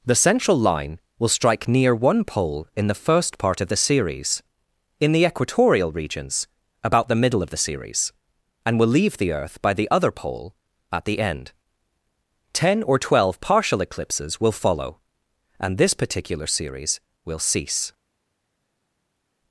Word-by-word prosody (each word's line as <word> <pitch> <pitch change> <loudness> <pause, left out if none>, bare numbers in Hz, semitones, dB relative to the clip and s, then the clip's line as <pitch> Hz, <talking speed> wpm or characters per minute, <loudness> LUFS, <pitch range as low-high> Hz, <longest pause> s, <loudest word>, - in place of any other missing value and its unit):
The 125 -1 +3
central 200 - +5
line 80 - 0 0.2
will 115 - +1
strike 115 -1 +2
near 125 +1 +4
one 135 - +3
pole 75 - -4
in 105 -1 -1
the 105 - 0
first 165 +6 +1
part 95 0 -1
of 100 - -3
the 105 - -2
series; 135 +4 +1 0.6
in 150 0 +4
the 165 +2 +5
equatorial 160 - +2
regions 75 -4 -4 0.4
about 115 -1 +3
the 115 - +2
middle 125 -6 +2
of 85 - -8
the - - -1
series, - - -2 0.5
and 115 0 +1
will 115 - +5
leave 160 - +2
the 95 -4 -1
Earth - - -8
by - - +2
the - - -3
other - - +3
pole 65 - -10 0.4
at - - -4
the 105 0 -3
end. 80 -12 -4 1.0
Ten 195 +7 +3
or 135 -10 +3
twelve 95 -7 +2
partial - - +2
eclipses 75 +4 -5
will 110 -1 +2
follow, - - -2 0.6
and 95 -1 -4
this - - +5
particular - - -5
series 65 +3 -2 0.2
will 80 -1 -8
cease." - - 0
115 Hz, 155 wpm, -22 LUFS, 85-135 Hz, 1.0 s, central